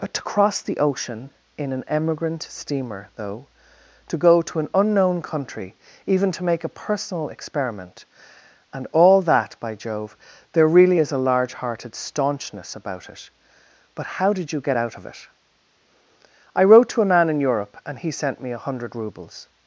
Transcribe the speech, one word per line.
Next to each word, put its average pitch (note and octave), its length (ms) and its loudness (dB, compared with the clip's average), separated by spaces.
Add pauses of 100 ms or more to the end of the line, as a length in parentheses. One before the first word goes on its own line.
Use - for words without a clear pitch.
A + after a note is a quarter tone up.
"But - 140 -10
to - 80 -6
cross - 400 0
the - 160 -6
ocean C3 500 -2 (300)
in C#3 120 -4
an C3 160 -4
emigrant D#3+ 540 -2
steamer, A#2+ 760 -8
though, A2 320 -10 (580)
to E3 100 -4
go E3+ 240 6
to - 160 -6
an D3+ 160 -2
unknown F#3+ 480 2
country, B2+ 540 -8 (320)
even F#3+ 240 2
to F3+ 120 -8
make E3+ 200 0
a D#3 120 -8
personal F3+ 540 -6
experiment G#2+ 760 -6 (680)
and B2+ 200 -10
all F#3 280 8
that C3 380 2
by A2+ 160 -8
Jove... G#2+ 420 -8 (360)
there D#3+ 140 4
really F3+ 300 6
is D#3 160 2
a C3 140 -2
large B2+ 260 2
hearted A#2 420 -8
staunchness - 800 -6
about G2 360 -12
it... - 200 -20 (640)
But C#3+ 120 -8
how F#3+ 260 0
did F#3 220 -4
you C#3+ 80 -4
get C3 160 0
out A#2 200 -2
of F#2 80 -18
it?" - 220 -18 (1300)
"I F#3 80 2
wrote A3+ 280 10
to A#3 120 0
a F#3+ 100 2
man E3+ 160 6
in D3+ 120 0
Europe A#2 440 0
and C#3+ 140 -10
he D#3+ 140 -4
sent - 280 -4
me B2+ 120 -8
a A#2 120 -10
hundred A#2+ 300 -8
roubles." G#2+ 540 -10 (200)